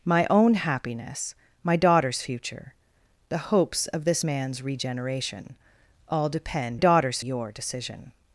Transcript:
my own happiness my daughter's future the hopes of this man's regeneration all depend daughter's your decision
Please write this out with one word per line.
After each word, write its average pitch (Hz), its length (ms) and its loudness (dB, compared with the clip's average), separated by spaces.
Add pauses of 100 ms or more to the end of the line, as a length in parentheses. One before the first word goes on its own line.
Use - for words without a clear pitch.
my 170 260 2
own 220 260 6
happiness 143 800 -6 (280)
my 170 120 2
daughter's 165 460 4
future - 520 -10 (560)
the 165 80 -4
hopes - 500 2
of 156 160 -6
this 165 220 0
man's 135 400 -4
regeneration 131 960 -6 (520)
all 151 200 0
depend 135 520 -4
daughter's 156 460 4
your 120 320 -6
decision 120 640 -10 (220)